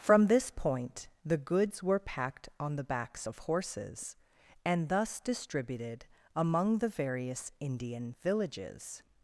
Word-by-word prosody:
From 210 0 +10
this 245 +5 +6
point 130 -5 -3
the 165 0 +3
goods 190 +8 +2
were 195 +2 +4
packed 130 -8 -5
on 145 0 -2
the 140 - -3
backs 125 -3 -4
of 110 - -7
horses, 170 +2 -3 0.5
and 170 -2 +2
thus 210 +5 +1
distributed 125 - -4 0.3
among 165 +7 +4
the 235 +1 +2
various 130 - -3
Indian 120 -3 -5
villages. 185 - -2
155 Hz, 130 wpm, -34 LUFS, 125-195 Hz, 0.5 s, From